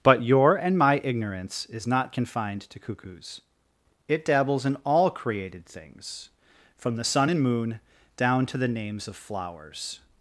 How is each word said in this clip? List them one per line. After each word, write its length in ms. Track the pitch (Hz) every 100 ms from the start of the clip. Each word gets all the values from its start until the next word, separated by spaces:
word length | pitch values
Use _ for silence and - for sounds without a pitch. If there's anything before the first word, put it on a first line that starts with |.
But 200 | - 123
your 320 | 117 135 139
and 220 | 185 180 185
my 220 | 139 139
ignorance 640 | 139 120 104 92 95 - -
is 160 | 113
not 260 | 120 127 127
confined 500 | - 120 120 104 101 -
to 100 | -
cuckoos. 640 | - 104 95 87 - - _ _ _ _ _ _ -
It 180 | 151
dabbles 400 | 156 143 139 139
in 120 | 135 135
all 260 | 139 156 180
created 560 | - 123 104 95 87
things, 640 | - 87 78 - - - - _ _ _ _ _
from 180 | 127
the 100 | 113
sun 280 | 117 143 143
and 120 | 170
moon 380 | 131 120 117 107 _ _ _
down 300 | - 123 127 131
to 100 | 131
the 100 | 123
names 400 | 113 104 104 -
of 100 | 98
flowers. 840 | - 101 87 82 76 - - - _ _